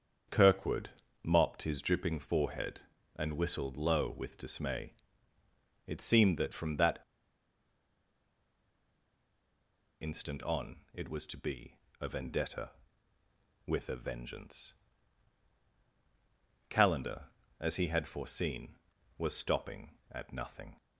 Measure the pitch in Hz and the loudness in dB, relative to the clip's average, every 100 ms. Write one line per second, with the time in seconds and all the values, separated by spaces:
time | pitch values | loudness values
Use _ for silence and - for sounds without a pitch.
0 | _ _ _ - 98 - - 58 52 - | _ _ _ 8 8 8 0 -2 -4 -16
1 | _ _ - 85 78 - 78 71 - 87 | _ _ 4 6 6 0 -2 -2 0 0
2 | - 80 - 82 71 - 50 - - _ | 0 -4 0 0 0 -2 -6 -8 -20 _
3 | _ - 78 73 85 - 69 65 78 80 | _ -6 -4 0 0 0 -4 -2 2 2
4 | 62 62 65 - 65 - 71 60 53 - | 0 -4 -8 -6 -6 -2 -2 -4 -8 -16
5 | _ _ _ _ _ _ _ _ - 87 | _ _ _ _ _ _ _ _ -10 0
6 | - 113 101 73 78 - 78 76 85 - | 4 8 6 4 -2 -2 -4 2 2 2
7 | _ _ _ _ _ _ _ _ _ _ | _ _ _ _ _ _ _ _ _ _
8 | _ _ _ _ _ _ _ _ _ _ | _ _ _ _ _ _ _ _ _ _
9 | _ _ _ _ _ _ _ _ _ _ | _ _ _ _ _ _ _ _ _ _
10 | 78 - - 71 - 80 55 - _ - | -6 -6 -6 -6 -4 -4 -4 -14 _ -10
11 | 85 76 - - 78 64 57 _ _ _ | -6 -6 -8 -6 -6 -8 -14 _ _ _
12 | 71 69 65 76 73 - 55 - _ _ | -6 -6 -4 -4 -4 -6 -10 -14 _ _
13 | _ _ _ _ _ _ - 76 - 64 | _ _ _ _ _ _ -4 -2 -2 -6
14 | 58 60 60 52 50 - - - _ _ | -6 -8 -10 -12 -10 -8 -8 -12 _ _
15 | _ _ _ _ _ _ _ _ _ _ | _ _ _ _ _ _ _ _ _ _
16 | _ _ _ _ _ _ _ 110 101 76 | _ _ _ _ _ _ _ 4 4 4
17 | 62 50 - _ _ _ 82 85 85 82 | -4 -8 -14 _ _ _ -2 0 0 0
18 | 76 73 67 - 85 60 65 - _ _ | -2 -6 -2 0 -2 -4 -10 -18 _ _
19 | _ - 80 - - 71 - 50 50 - | _ -4 0 0 0 -2 -2 -12 -14 -20
20 | _ 65 - 64 60 - 52 - _ | _ -12 -8 -8 -8 -10 -14 -16 _